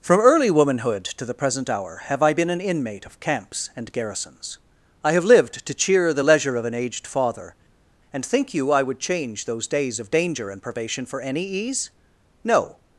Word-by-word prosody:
"From 175 +2 +5
early 255 +2 +7
womanhood 130 - +2
to 130 - -6
the 125 - -8
present 135 -1 -1
hour - - -4
have 140 +2 -1
I 155 0 +6
been 170 +2 +1
an 175 0 -1
inmate 145 - -4
of - - -21
camps - - -3
and - - -11
garrisons. - - -7 0.5
I 150 - +3
have 175 +2 +3
lived 245 +6 +6
to - - -5
cheer 185 -4 +4
the 145 -2 0
leisure 140 -3 +5
of 120 - -2
an 120 0 -4
aged 120 -1 -5
father, 120 -5 -3 0.6
and 135 -3 -5
think 265 +2 0
you 140 +2 0
I 140 -1 +5
would 135 0 -5
change 140 - -3
those 115 -1 -5
days 130 -5 -2
of 105 -3 -12
danger 160 - 0
and 95 0 -13
privation 120 +1 -6
for 135 - -7
any 145 +7 -4
ease? 215 +7 -3 0.5
No! - - +1
140 Hz, 200 wpm, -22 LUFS, 120-175 Hz, 0.6 s, early